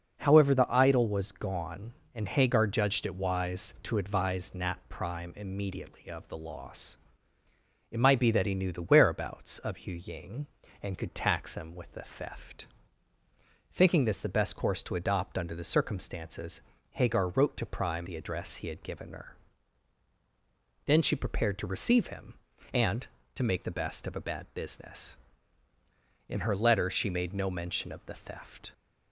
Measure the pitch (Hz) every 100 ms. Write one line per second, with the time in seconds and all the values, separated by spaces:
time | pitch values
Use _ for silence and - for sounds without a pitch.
0 | _ _ - 156 139 127 - 123 135 131
1 | 113 101 98 - 98 92 82 87 110 -
2 | _ 117 104 - 127 123 110 110 104 -
3 | 101 90 92 90 90 90 - - - 113
4 | 95 95 95 92 - 90 90 92 - -
5 | 87 85 87 - 98 98 98 90 76 -
6 | - 82 - 82 80 71 67 - - -
7 | _ _ _ _ _ _ _ _ _ 117
8 | 131 131 120 107 95 95 95 87 85 151
9 | 98 80 80 - - - 117 92 - 87
10 | 85 80 87 117 147 _ - - 101 95
11 | 104 - 104 87 - - 82 87 - -
12 | - - - - - - - - _ _
13 | _ _ _ _ _ _ _ - 180 165
14 | 113 104 101 107 101 - 113 95 - 90
15 | 95 98 87 - 87 85 85 156 - 98
16 | - 85 82 - 82 - - _ _ -
17 | 123 113 92 107 147 - 113 - 90 82
18 | 87 80 80 85 - - 85 80 - 85
19 | 90 87 - - _ _ _ _ _ _
20 | _ _ _ _ _ _ _ _ - 156
21 | - 147 - - 107 98 90 92 - 240
22 | - 87 - - _ _ - 120 104 110
23 | - _ _ - 120 92 - - 80 -
24 | - 80 82 80 85 92 80 - - -
25 | - - - _ _ _ _ _ _ _
26 | _ _ - 117 90 101 117 107 92 -
27 | 101 90 90 95 95 90 87 - 87 80
28 | - - - - - - - _ _ _
29 | _